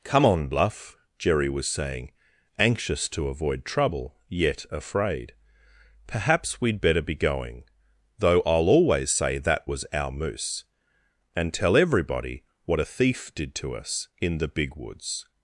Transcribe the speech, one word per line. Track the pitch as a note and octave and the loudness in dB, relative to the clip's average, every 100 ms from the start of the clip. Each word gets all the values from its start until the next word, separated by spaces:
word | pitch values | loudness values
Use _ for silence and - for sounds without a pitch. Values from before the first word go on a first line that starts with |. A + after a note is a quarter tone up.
"Come | - C#3 | 0 4
on, | C#3 F2 C#2+ | 4 4 0
Bluff," | C2+ G2+ - - _ _ _ | 0 0 0 -20 _ _ _
Jerry | F#2 D#2 C#2 | 2 2 2
was | C#2 - | -2 -4
saying, | - C#2 B1+ B1 _ _ _ _ - | -4 -6 -6 -12 _ _ _ _ 2
anxious | A2+ A#2 - D2+ - | 2 2 -2 -4 -4
to | - C#2 | -4 -4
avoid | C#2 D2+ C2+ | -2 -2 -4
trouble, | - - C#3 D2+ B1+ _ _ | -4 -2 0 -2 -10 _ _
yet | F2 D2+ C#2 - | 0 0 0 -8
afraid; | D2+ - G2+ G#2 C#2+ A#1+ _ _ _ _ _ - _ - | -10 -4 -2 -2 -4 -8 _ _ _ _ _ -20 _ -8
"perhaps | A#2 G2 E3 - - | -4 0 0 0 -2
we'd | A#2+ G#2+ | -2 2
better | E2+ E2 | 2 2
be | D2+ | 0
going, | D2+ D#2+ C2+ A#1+ A#1+ - _ _ _ _ - | 0 0 0 -6 -12 -20 _ _ _ _ 0
though | F#2 F2 | 4 4
I'll | E2 E2 E2 | 4 4 6
always | D3+ E3 D2 C2 | 6 6 2 2
say | - C#2 C#2 | 0 0 0
that | D#2+ D#2+ - | 0 0 0
was | C#2 - | -8 -4
our | D2+ C#2 | -4 -4
moose, | C2+ D#2 G#1+ - - - _ _ _ _ _ _ | -4 -6 -6 -10 -10 -12 _ _ _ _ _ _
and | - E2+ | -4 -2
tell | - F2 A2+ | 0 4 4
everybody | F3 A#2 C#2+ C2 B1+ B1+ _ _ | 4 2 0 -4 -4 -12 _ _
what | - D#2+ | -2 0
a | |
thief | D2 - C3 B2 - | 0 2 2 2 -8
did | - C#2 - | -8 -8 -6
to | C#2 A#1 | -8 -10
us | - - - _ | -8 -10 -10 _
in | F2+ D#2+ | -2 -2
the | D#2 | -2
Big | - C#2+ B1 | -2 -4 -6
Woods." | A#1 - - - - _ | -16 -14 -12 -12 -14 _